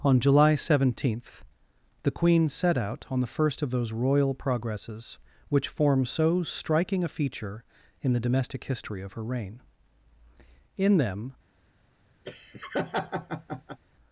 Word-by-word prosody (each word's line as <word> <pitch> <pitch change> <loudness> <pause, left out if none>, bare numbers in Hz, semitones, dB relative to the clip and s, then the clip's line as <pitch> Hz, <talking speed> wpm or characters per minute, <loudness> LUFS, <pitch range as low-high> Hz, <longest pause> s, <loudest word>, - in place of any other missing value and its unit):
On 135 -3 +6
July 145 +4 +7
seventeenth 130 -6 +1 0.6
the - - -1
queen 170 -2 +5
set 175 +4 +2
out 110 -5 -4
on 130 -1 +1
the 125 - -1
first 155 +4 0
of 145 - -1
those 120 -2 -2
royal 135 +4 +2
progresses 115 -4 -5 0.3
which 140 -2 +2
form 135 -3 +2
so 160 +7 +2
striking 175 +3 0
a - - 0
feature 115 -9 -5 0.4
in 135 - +1
the 120 - +2
domestic 125 +2 -1
history 110 -7 -5
of 95 -1 -11
her 110 - -7
reign. 115 -2 -6 1.2
In 195 0 +4
them 120 - -2
130 Hz, 125 wpm, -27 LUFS, 120-150 Hz, 1.2 s, July